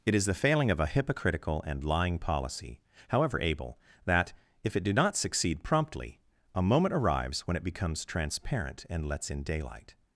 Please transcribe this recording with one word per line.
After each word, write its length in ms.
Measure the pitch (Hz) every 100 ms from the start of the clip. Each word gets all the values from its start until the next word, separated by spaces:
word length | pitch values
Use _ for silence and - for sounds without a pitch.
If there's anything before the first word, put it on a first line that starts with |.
It 100 | -
is 100 | 104
the 80 | 98
failing 380 | 92 139 151 127
of 80 | 80
a 80 | 76
hypocritical 760 | 139 135 - 92 82 - 78
and 180 | 80 69
lying 340 | 73 80 87 87
policy, 640 | - 73 64 - 58 60 _ - -
however 300 | 123 156 -
able, 380 | 85 76 62 - _ -
that, 280 | - 87 87 - _ _
if 120 | 110
it 80 | 101
do 100 | 95
not 220 | 101 196
succeed 480 | - 101 - 90 78
promptly, 560 | - 156 156 65 60 - _ _ _
a 60 | 92
moment 320 | 90 135 190
arrives 480 | 165 104 67 64 78
when 140 | -
it 80 | 85
becomes 400 | 90 - 85 80
transparent 840 | - 87 76 - - 135 69 67 -
and 180 | 82 73
lets 220 | 71 -
in 140 | 71
daylight. 520 | 73 78 65 55 - _ _